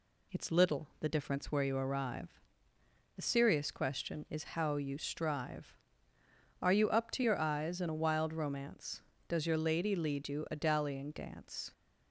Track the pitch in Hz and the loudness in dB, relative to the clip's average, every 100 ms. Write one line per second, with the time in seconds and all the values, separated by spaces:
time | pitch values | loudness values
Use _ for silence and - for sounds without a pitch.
0 | _ _ _ - - 170 180 143 151 - | _ _ _ -8 2 4 6 4 -4 -6
1 | 156 151 - 143 - 143 139 135 135 139 | -2 -2 0 -4 0 0 2 0 0 0
2 | 131 117 170 - _ _ _ _ _ _ | -2 -4 -8 -14 _ _ _ _ _ _
3 | _ - - 233 233 151 143 - 135 143 | _ -8 0 4 4 4 0 -2 -2 -2
4 | - 156 - 151 - 165 156 147 139 139 | -6 -8 -6 -8 -6 -2 0 0 -2 -4
5 | - - 160 143 123 - - - _ _ | -6 -2 -2 -2 -4 -10 -14 -20 _ _
6 | _ _ _ - _ _ 180 208 214 226 | _ _ _ -20 _ _ 4 4 6 4
7 | - - 240 202 156 151 156 180 170 156 | 0 0 2 2 2 0 -2 -2 -2 0
8 | 160 156 156 160 151 139 139 - - - | 2 2 0 0 -2 -2 -6 -10 -12 -12
9 | _ _ _ 170 151 160 160 160 202 185 | _ _ _ 0 2 2 2 2 2 0
10 | 156 143 139 147 - 147 160 151 147 135 | 0 -2 -2 -4 -4 -2 2 2 0 -2
11 | 139 - - - - - - _ _ _ | -6 -6 -8 -10 -12 -10 -10 _ _ _
12 | _ | _